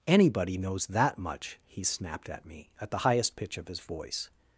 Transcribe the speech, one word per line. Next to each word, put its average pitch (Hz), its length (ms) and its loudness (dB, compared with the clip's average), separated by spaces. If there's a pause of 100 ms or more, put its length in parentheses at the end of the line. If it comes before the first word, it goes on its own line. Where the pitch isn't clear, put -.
"Anybody 110 500 6
knows 95 300 -4
that 117 320 2
much!" 80 440 -8
he - 200 -12
snapped 80 440 -6
at - 160 -10
me, 80 280 -16 (100)
at 104 80 -8
the 98 160 -2
highest 120 320 2
pitch - 220 -8
of 87 100 -10
his 90 140 -10
voice. - 480 -10 (280)